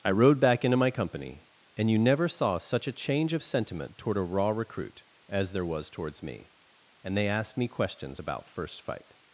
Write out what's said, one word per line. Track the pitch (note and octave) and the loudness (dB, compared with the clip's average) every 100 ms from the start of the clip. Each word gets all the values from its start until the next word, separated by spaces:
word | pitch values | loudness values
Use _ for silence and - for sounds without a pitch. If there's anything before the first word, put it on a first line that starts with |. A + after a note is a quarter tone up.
I | G#2 | 2
rode | G2 B2+ C#3+ | 6 6 8
back | C3 A#2+ | 4 4
into | B2+ B2+ | 4 4
my | B2+ | 2
company, | B2+ F2+ D2+ C2+ D2 - _ _ - | 0 -4 -4 -10 -12 -20 _ _ -2
and | A2 | 2
you | A2 | 4
never | A#2 C#3+ E3+ | 6 4 2
saw | - A#2 F2 | 0 0 0
such | - A#2+ - | -2 -4 -4
a | |
change | - - C#3+ D#3+ | -6 -2 0 0
of | D#3+ | -2
sentiment | - E3+ - E2+ C2+ - | -2 -2 -2 -6 -10 -6
toward | - G2+ | -2 -2
a | |
raw | F2+ F#2+ G2+ | 0 0 0
recruit, | A2 A2+ - A#1+ - - _ - | 0 -4 -8 -10 -12 -20 _ -6
as | G2+ F#2+ | -2 -2
there | F#2+ | -2
was | F2 D#2+ D2+ | -2 -4 -6
towards | - D#2 D2 | -8 -8 -8
me, | D#2 A1 - _ _ _ _ _ | -12 -12 -16 _ _ _ _ _
and | F#2+ | -4
they | G2 G#2 | 0 0
asked | G#2 A2 | -2 -4
me | - B2 | -4 -4
questions | - G2 - C2+ C#2 | -2 -4 -4 -10 -8
about | D#2 B1 - | -8 -8 -8
first | - D#2 - | -8 -8 -8
fight. | - - - - _ | -12 -12 -14 -20 _